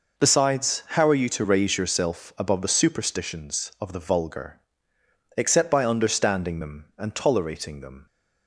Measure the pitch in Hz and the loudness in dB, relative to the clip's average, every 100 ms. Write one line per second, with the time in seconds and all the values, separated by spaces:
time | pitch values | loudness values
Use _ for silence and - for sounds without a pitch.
0 | _ _ 143 147 135 135 - - - - | _ _ 4 4 2 0 -2 -6 -4 2
1 | 156 143 120 - 101 98 98 - 90 - | 4 4 2 -2 2 4 4 0 -2 0
2 | 87 85 - - 98 95 92 - 165 160 | -2 -4 -14 -8 0 0 2 2 2 0
3 | - 92 - 82 73 - - _ 98 90 | -4 -4 -6 -10 -6 -6 -8 _ -10 -10
4 | 82 90 80 73 67 - _ _ _ _ | 0 0 0 -8 -12 -16 _ _ _ _
5 | _ _ _ - 123 170 165 139 120 117 | _ _ _ -4 2 2 4 2 2 2
6 | 110 - 110 95 87 82 78 73 - - | 0 2 2 0 -2 -6 -8 -12 -18 -10
7 | 107 - 151 113 80 78 - 73 67 67 | -8 0 2 2 -2 -8 -10 -12 -14 -18
8 | 67 _ _ _ | -20 _ _ _